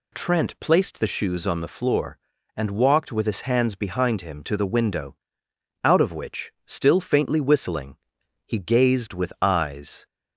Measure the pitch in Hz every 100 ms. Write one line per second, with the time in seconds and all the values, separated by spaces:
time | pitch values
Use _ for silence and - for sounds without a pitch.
0 | _ - - 175 113 - - 165 190 -
1 | 107 - 95 90 92 85 82 - 127 104
2 | 73 - _ _ _ - 107 101 131 151
3 | - 107 107 101 - 123 117 101 98 98
4 | 127 107 85 73 73 101 98 117 113 85
5 | 71 _ _ _ _ _ _ _ 131 180
6 | 113 80 71 - - _ - - 135 180
7 | - 147 151 156 135 147 - 78 67 69
8 | _ _ _ _ _ 107 90 117 131 127
9 | 117 90 87 - 98 90 76 71 73 -
10 | - _ _